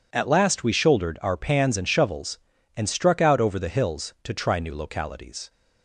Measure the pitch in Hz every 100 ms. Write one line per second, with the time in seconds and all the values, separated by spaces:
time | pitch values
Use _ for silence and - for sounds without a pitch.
0 | _ 120 107 160 202 - 120 101 160 123
1 | 85 78 101 90 - 143 135 101 87 -
2 | 123 73 71 - _ _ _ - 104 -
3 | 180 165 160 135 110 92 87 135 104 76
4 | - _ - - - 90 80 73 76 -
5 | 76 65 62 - - _ _ _